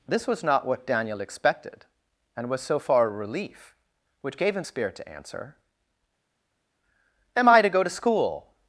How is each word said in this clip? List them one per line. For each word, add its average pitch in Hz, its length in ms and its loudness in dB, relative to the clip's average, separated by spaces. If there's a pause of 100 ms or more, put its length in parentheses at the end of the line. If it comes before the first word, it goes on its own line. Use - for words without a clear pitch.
This 214 200 -4
was 233 160 -4
not 143 220 2
what 127 220 -4
Daniel 113 340 -4
expected, - 640 -4 (500)
and 120 140 -8
was 131 120 -4
so 147 180 -2
far 123 280 2
a 104 100 -6
relief, 113 580 -10 (460)
which 139 160 -8
gave 196 200 0
him 180 60 -6
spirit 113 360 -6
to - 120 -14
answer, 82 480 -14 (1800)
"Am 247 120 6
I 233 120 10
to 202 80 2
go 185 140 4
to 180 80 0
school?" 139 640 -2 (140)